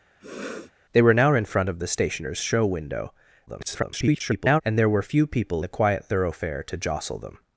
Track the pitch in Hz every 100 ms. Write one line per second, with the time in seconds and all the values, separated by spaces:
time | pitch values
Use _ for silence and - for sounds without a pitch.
0 | _ _ - - - - - _ _ 120
1 | 117 113 139 139 104 104 92 85 85 -
2 | 80 - 73 85 - 117 107 87 76 62
3 | 53 _ _ _ - - - - - -
4 | 120 151 - 113 127 151 110 110 110 104
5 | - 147 151 127 101 85 87 - 107 101
6 | - 95 90 - 85 71 - 85 90 76
7 | - 53 53 - _